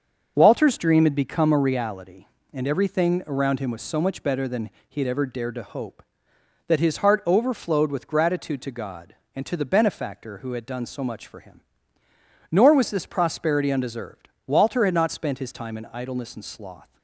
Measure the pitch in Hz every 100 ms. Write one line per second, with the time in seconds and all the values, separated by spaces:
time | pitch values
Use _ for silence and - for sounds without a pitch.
0 | _ _ _ - 175 - 302 - 170 160
1 | 160 139 135 - 156 147 135 127 113 95
2 | 92 92 - _ _ 139 131 151 196 -
3 | 175 180 - 139 139 135 135 113 - 156
4 | 185 - 147 131 131 120 107 _ _ -
5 | 131 127 139 127 120 117 107 143 107 _
6 | _ _ _ _ _ _ _ 156 165 -
7 | 202 208 170 190 247 233 - 151 151 139
8 | - 151 170 175 - 139 143 120 104 87
9 | 87 _ _ 135 - 170 135 196 226 -
10 | 113 95 113 98 127 123 113 127 117 -
11 | 127 110 - 92 101 - _ _ _ _
12 | _ _ _ _ _ 165 262 294 240 202
13 | - - 170 - 160 147 143 135 123 113
14 | 92 - - _ - 147 214 254 202 175
15 | 160 - 147 131 127 - 113 110 117 120
16 | 127 127 120 - - - 98 85 - _